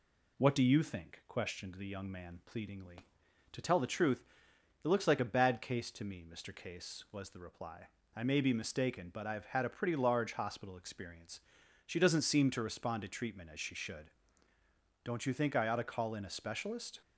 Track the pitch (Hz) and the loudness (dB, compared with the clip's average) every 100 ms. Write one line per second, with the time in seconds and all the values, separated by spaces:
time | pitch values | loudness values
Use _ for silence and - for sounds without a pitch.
0 | _ _ _ _ 135 139 127 147 156 98 | _ _ _ _ 4 6 6 6 4 -6
1 | 82 - _ - 104 - 98 90 98 98 | -8 -18 _ -4 -4 -6 -10 -8 -8 -6
2 | 98 92 87 87 - 117 101 98 90 87 | -6 -8 -10 -14 -10 -10 -8 -10 -14 -18
3 | - _ _ _ _ - - 175 123 - | -20 _ _ _ _ -10 0 2 2 2
4 | 165 120 - _ _ _ _ _ 151 196 | 2 2 -4 _ _ _ _ _ 2 2
5 | 175 147 113 127 127 120 - 123 - - | 4 2 2 4 4 4 -2 -4 -4 -8
6 | 104 92 82 82 - - 95 87 - - | -8 -8 -12 -12 -12 -12 -12 -12 -12 -14
7 | - 104 95 90 87 _ 85 87 98 _ | -12 -10 -10 -12 -16 _ -12 -12 -18 _
8 | _ 110 120 139 131 113 110 - 127 110 | _ -2 2 4 4 2 0 0 0 -2
9 | 90 110 107 107 - 131 123 - 190 156 | -10 -6 -4 -6 -2 -2 -2 -2 0 4
10 | 123 120 110 - 104 - 98 90 - - | 4 4 0 -2 -4 -6 -12 -12 -14 -10
11 | 87 85 85 - _ _ _ _ - 165 | -12 -12 -18 -18 _ _ _ _ -4 4
12 | 175 156 - 147 135 123 110 - 123 117 | 6 6 4 6 6 4 -4 -2 -2 -2
13 | 98 - 117 95 82 76 - 87 - 80 | -4 -4 -6 -6 -14 -10 -8 -8 -8 -10
14 | 76 _ _ _ _ _ _ _ _ _ | -14 _ _ _ _ _ _ _ _ _
15 | - 120 135 127 147 131 113 120 120 - | -6 -2 -2 2 2 4 4 2 0 -2
16 | 113 110 98 - 110 110 202 233 - - | -2 -2 -6 -6 -4 -4 -4 -6 -8 -14
17 | _ | _